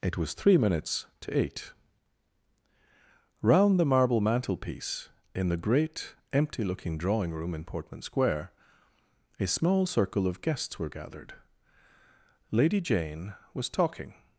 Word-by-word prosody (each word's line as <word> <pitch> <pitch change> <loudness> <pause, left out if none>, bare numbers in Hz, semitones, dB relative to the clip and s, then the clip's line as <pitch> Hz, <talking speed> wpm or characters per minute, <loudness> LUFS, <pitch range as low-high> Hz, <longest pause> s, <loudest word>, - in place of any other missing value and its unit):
It 90 -1 -2
was 80 -4 -2
three 200 -2 +6
minutes 95 - 0
to - - -5
eight. - - -2 1.7
Round 195 +1 +6
the 170 - +5
marble 130 -4 +4
mantelpiece 110 -2 -2 0.3
in 95 -1 0
the 85 - 0
great 140 - 0 0.2
empty 140 -4 +1
looking 90 -4 -4
drawing 95 +1 0
room 80 +2 -5
in 80 0 -7
Portman 80 - -9
Square, 75 0 -1 0.9
a - - 0
small 180 - +3
circle 100 - +1
of 90 0 -3
guests 155 -5 -3
were - - -3
gathered. - - -13 1.2
Lady 160 - +3
Jane 90 - -2 0.2
was - - -3
talking. - - -2
105 Hz, 130 wpm, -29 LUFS, -, 1.7 s, three